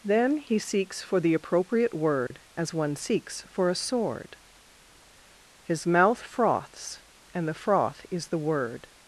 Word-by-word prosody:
Then 235 +8 +3
he 245 -8 0
seeks 195 -2 -2
for 190 - +1
the 170 -2 +3
appropriate 185 +9 +1
word 145 -7 -1 0.2
as 165 -1 -3
one 150 -3 -1
seeks 140 - -3
for 185 -2 +1
a 180 - 0
sword. 245 +4 -2 1.3
His 170 -1 -3
mouth 180 +7 +6
froths, - - -1 0.3
and 175 -2 -3
the 155 - -2
froth 195 +3 +1
is 170 -4 -4
the 170 - -2
word. 145 -7 -3
175 Hz, 145 wpm, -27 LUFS, 160-205 Hz, 1.3 s, mouth